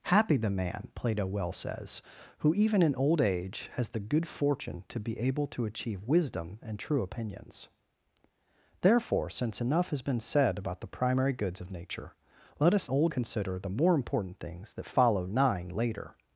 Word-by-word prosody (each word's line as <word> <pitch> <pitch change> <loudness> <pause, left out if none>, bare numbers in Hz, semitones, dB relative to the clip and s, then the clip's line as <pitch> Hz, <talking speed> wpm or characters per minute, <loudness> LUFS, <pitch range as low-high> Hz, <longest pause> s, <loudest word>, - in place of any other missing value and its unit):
Happy 195 -5 +5
the 110 -3 0
man,' 95 +2 -3
Plato 110 -4 -1
well 95 -2 -3
says, - - -3 0.4
who 155 +1 +4
even 210 0 +4
in 155 -5 +4
old 145 +4 +3
age 95 -3 -1
has 125 -3 -2
the 115 - -4
good 150 +11 0
fortune 145 -2 -2
to 120 - -5
be 115 +1 -5
able 130 +5 0
to 120 - -3
achieve 105 -1 -5
wisdom 125 - +1
and 110 -2 -7
true 140 +5 0
opinions.' 105 +1 -4 1.1
Therefore 230 +5 +4
since 120 -2 0
enough 160 +10 +1
has 145 -3 -1
been 125 -2 -1
said 135 +1 +4
about 90 -2 -6
the - - -8
primary 130 +2 +1
goods 95 -6 -4
of 90 - -10
nature, 90 -2 -8 0.4
let 165 +6 +5
us 200 -9 +4
old 145 +5 +2
consider 115 - -2
the 95 0 -6
more 165 - +4
important 120 - -2
things 90 +5 -9
that - - -8
follow 115 -8 +3
nine 100 -4 +1
later. 110 +3 -4
120 Hz, 175 wpm, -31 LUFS, 100-145 Hz, 1.1 s, Happy